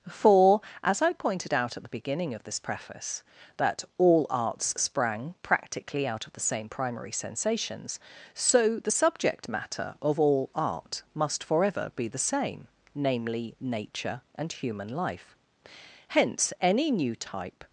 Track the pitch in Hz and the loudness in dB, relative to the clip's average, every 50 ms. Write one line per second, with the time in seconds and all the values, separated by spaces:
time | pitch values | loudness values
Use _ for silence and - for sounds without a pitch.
0 | _ 175 - - - 220 196 185 190 190 202 214 - - - - - - 202 - | _ -16 -10 4 6 8 10 10 10 8 6 6 2 -10 -18 -4 -2 -2 0 2
1 | 311 339 359 _ - 247 196 175 - - 151 127 123 120 - - - - - 113 | 2 0 0 _ -2 -2 -2 -2 -2 0 0 0 0 -2 -6 -10 -12 -10 -10 -8
2 | _ 139 139 165 180 151 117 104 - 107 101 - - - 107 - - - - - | _ -4 -2 -2 -2 -4 -6 -8 -8 -8 -10 -8 -6 -6 -6 -6 -8 -14 -14 -12
3 | - - - - _ _ - - - - _ - 147 110 - - - _ _ - | -10 -10 -10 -10 _ _ -20 -20 -20 -20 _ -2 -2 -2 -2 -4 -12 _ _ 4
4 | 180 180 165 165 139 - 127 123 117 107 - - - - - - - - _ 143 | 6 8 8 6 4 2 -2 0 0 -2 -2 -4 -6 -6 -2 -4 -4 -2 _ 0
5 | 123 117 107 110 123 165 180 _ - - 175 - - - - - - - - 143 | 0 0 -2 -4 -8 -10 -12 _ 2 2 2 2 2 -8 -10 -10 -8 -6 -4 -2
6 | 139 127 110 113 - - - - - - 131 110 107 110 - - 131 123 120 117 | -2 -2 -2 -4 -8 -12 -10 -6 -6 -4 -4 -4 -6 -8 -6 -4 -4 -4 -4 -6
7 | 123 120 - - - 107 113 - - 214 226 220 - - 107 107 - - - - | -8 -8 -8 -8 -8 -8 -8 -4 -2 -2 -2 -2 -4 -6 -8 -10 -10 -12 -12 -14
8 | - - - - - - _ - - - - 247 226 214 226 214 - 214 - - | -14 -20 -20 -20 -20 -18 _ -2 0 4 4 6 4 4 2 0 -2 -2 0 2
9 | 311 330 - - - 156 - - - - 110 95 - - - - 95 - - - | 2 2 2 2 0 0 0 -2 -8 -6 -6 -6 -6 -6 -6 -6 -6 -6 -8 -2
10 | - 147 147 160 151 147 143 135 131 - _ 156 156 120 85 78 _ - - - | -2 0 2 4 4 4 4 4 0 -2 _ -2 -2 -2 -2 -4 _ -10 -12 -12
11 | - _ _ 151 156 143 - - - - 160 160 190 202 - - 107 107 _ - | -12 _ _ -4 -2 -2 -2 -8 -2 0 2 2 2 2 0 -4 -6 -6 _ -4
12 | 120 110 120 131 - - 269 285 240 123 101 101 - - _ _ _ _ _ 143 | -6 -4 -4 -4 -4 -2 -2 -2 -2 -2 -4 -8 -14 -20 _ _ _ _ _ 0
13 | 143 135 131 120 113 117 113 117 117 110 - _ 127 127 120 107 107 - - - | 0 2 2 0 0 -2 -4 -4 -6 -6 -10 _ -6 -4 -4 -4 -4 -6 -10 -6
14 | - 101 104 127 _ _ _ - 151 170 - - - 120 107 101 101 107 123 160 | -6 -6 -6 -6 _ _ _ -8 -8 -8 -6 -6 -4 -4 -4 -4 -6 -6 -6 -4
15 | 180 139 87 - - - - _ _ _ _ _ _ - - - - - - - | -4 -4 -6 -8 -14 -20 -20 _ _ _ _ _ _ -20 -20 -20 -20 -20 -20 -20
16 | - _ - 214 214 127 - - - - - _ - 180 190 240 320 320 254 185 | -18 _ 2 4 4 4 2 -2 -4 -4 -2 _ 4 4 4 4 2 2 2 2
17 | 143 120 113 _ - - - 98 90 - _ _ - _ | 0 0 -2 _ -8 -10 -8 -8 -8 -8 _ _ -20 _